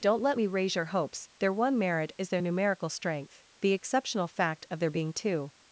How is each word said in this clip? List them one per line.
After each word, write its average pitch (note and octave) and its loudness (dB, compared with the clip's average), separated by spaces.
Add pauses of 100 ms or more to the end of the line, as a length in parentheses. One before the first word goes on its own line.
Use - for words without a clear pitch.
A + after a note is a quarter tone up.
Don't G#3+ 4
let C#4 2
me A3 2
raise F#3+ 0
your E3 -2
hopes... E3 -2 (100)
their G3 2
one B3 2
merit E3+ 0
is F#3+ -6
their F3+ 0
numerical F3+ 0
strength: - -6 (160)
the G3 4
exceptional G3 0
fact E3 -2
of E3+ -6
their E3 0
being D#3+ -2
two. D#3 -2 (180)